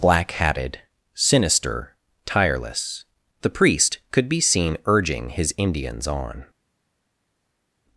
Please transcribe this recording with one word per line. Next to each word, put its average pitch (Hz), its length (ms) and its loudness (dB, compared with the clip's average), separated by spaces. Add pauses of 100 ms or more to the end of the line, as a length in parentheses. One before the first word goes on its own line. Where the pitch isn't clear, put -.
Black 85 300 4
hatted, 71 480 -2 (340)
sinister, - 760 0 (340)
tireless, 67 800 -2 (360)
the - 80 -2
priest - 480 2 (160)
could 127 160 2
be 165 100 -2
seen 85 460 0
urging 82 440 0
his - 280 -4
Indians 67 500 -2
on. 64 380 -6 (1500)